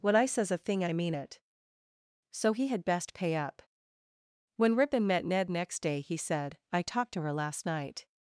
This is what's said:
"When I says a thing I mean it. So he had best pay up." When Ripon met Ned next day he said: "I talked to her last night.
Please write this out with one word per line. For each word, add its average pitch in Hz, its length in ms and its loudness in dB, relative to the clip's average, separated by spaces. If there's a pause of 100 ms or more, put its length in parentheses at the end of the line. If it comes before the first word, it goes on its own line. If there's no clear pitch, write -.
"When 208 140 4
I 233 100 6
says 226 260 0
a 180 60 2
thing 190 260 -2
I 170 100 0
mean 170 200 0
it. 139 280 -8 (920)
So 220 220 2
he 262 160 0
had 220 140 -2
best 175 300 -2
pay 165 220 -2
up." 147 260 -4 (920)
When 226 200 4
Ripon 262 300 4
met 175 200 2
Ned 185 240 0
next 175 320 -4
day 147 200 0
he 160 160 -4
said: 147 400 -4 (140)
"I 175 100 0
talked 240 320 -4
to 185 80 -4
her 151 120 -2
last 151 320 -4
night. 156 420 -4 (160)